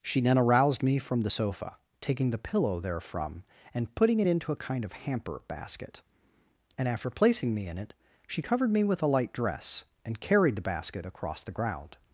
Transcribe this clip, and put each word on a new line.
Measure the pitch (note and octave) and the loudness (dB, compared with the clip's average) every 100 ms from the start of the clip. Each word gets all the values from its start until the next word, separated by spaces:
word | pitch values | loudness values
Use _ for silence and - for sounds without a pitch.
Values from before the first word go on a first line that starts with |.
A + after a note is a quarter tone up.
She | - C#3 | 0 2
then | B2+ B2+ | 4 6
aroused | A#2+ B2 C#3+ B2+ | 6 6 6 4
me | C3 C3+ | 2 0
from | - B2 | 0 0
the | G#2 | 0
sofa, | - G#2 G2 - - _ _ | 0 -2 -2 -10 -12 _ _
taking | - B2+ C3 | -4 0 0
the | A2+ | -2
pillow | - G#3+ B2 F2 | -2 0 0 0
therefrom, | F#2 E2+ - F#2 D2+ E2 - _ - | -2 -4 -4 -6 -6 -8 -16 _ -8
and | B2 A#2 | -6 -6
putting | - A3+ A3 | 2 2 4
it | F#3 | 2
into | E3+ - | 0 -2
a | C#3+ - | -6 -4
kind | C3 | -4
of | G#2+ | -4
hamper | - - B2 F2+ D#2+ - | -6 -4 -4 -4 -10 -10
basket, | D2+ - - - - _ _ _ _ _ _ _ - | -10 -8 -8 -10 -16 _ _ _ _ _ _ _ -4
and | B2+ | -2
after | A#2 B2+ | -2 -6
placing | - A3+ A#3 B2 | 4 4 4 0
me | G#2+ F#2 | -2 -4
in | E2+ | -8
it, | G#2 - _ _ - | -10 -14 _ _ -8
she | - | -8
covered | - B3 B3+ | -2 0 2
me | G#3 | 2
with | G#3 F#3+ | 2 2
a | D3+ | 2
light | C3+ A#2+ | 2 0
dress, | - A2+ - - - - _ | -2 -2 -2 -6 -8 -10 _
and | - A#2 | -10 -8
carried | - G#3 E3+ G2+ | 2 4 4 2
the | |
basket | F#2+ E2 - F#2 | -4 -4 -4 -6
across | F2+ - E2+ D#2 | -10 -8 -8 -6
the | - | -8
ground. | G2 A#2 D#2 D2+ - _ | -4 -4 -4 -12 -20 _